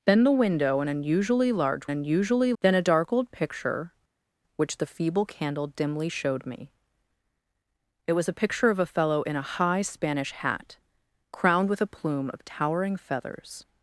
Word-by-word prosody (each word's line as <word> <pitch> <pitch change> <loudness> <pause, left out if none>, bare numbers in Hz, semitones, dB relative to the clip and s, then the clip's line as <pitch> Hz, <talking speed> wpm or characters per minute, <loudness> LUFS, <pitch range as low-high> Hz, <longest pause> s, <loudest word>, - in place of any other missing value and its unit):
Then 205 +4 +7
the 275 - +7
window 160 - +3
an 145 - -2
unusually 195 +13 +1
large 145 - -1
unusually. 195 +13 +1
Then 190 0 +6
a 185 - +4
dark 165 0 +3
old 250 +1 +1
picture, 160 +1 -4 0.6
which 155 -1 -1
the 155 - -2
feeble 170 +7 -1
candle 145 -6 -5
dimly 150 +2 -3
showed 135 -5 -3
me. 125 - -12 1.3
It 170 - +2
was 170 -1 +1
a 185 - -1
picture 215 +6 +2
of 200 - -1
a 180 - +2
fellow 155 -2 +1
in 150 -1 -4
a 135 - -3
high 180 +6 0
Spanish 145 -7 -3
hat, - - -5 0.5
crowned 185 +2 +3
with 205 +1 -1
a 215 - +2
plume 140 -8 -4
of - - -15
towering 180 +6 -2
feathers. 135 -8 -8
165 Hz, 165 wpm, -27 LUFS, 145-195 Hz, 1.3 s, Then